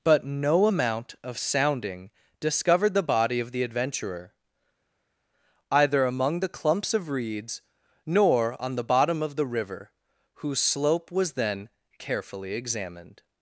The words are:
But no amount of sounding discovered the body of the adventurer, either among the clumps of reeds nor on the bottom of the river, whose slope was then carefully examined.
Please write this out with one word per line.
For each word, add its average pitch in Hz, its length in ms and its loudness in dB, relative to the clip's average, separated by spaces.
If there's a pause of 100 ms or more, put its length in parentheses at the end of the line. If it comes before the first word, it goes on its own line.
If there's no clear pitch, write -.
But 156 220 6
no 143 420 2
amount 120 580 -2
of 123 140 -8
sounding 104 720 -2 (300)
discovered 175 540 2
the 196 80 2
body 120 380 2
of 120 120 -6
the 127 120 -2
adventurer, 113 680 -6 (1400)
either 139 340 4
among 127 340 0
the 175 100 -2
clumps - 440 -2
of 185 160 -2
reeds 117 520 -4 (440)
nor 143 560 2
on 131 140 -4
the 120 80 -2
bottom 143 380 2
of 147 140 -4
the 147 100 0
river, 101 460 -6 (440)
whose 143 240 -4
slope 151 520 2
was 180 220 0
then 104 360 -2 (300)
carefully 98 540 -6
examined. 98 680 -8 (200)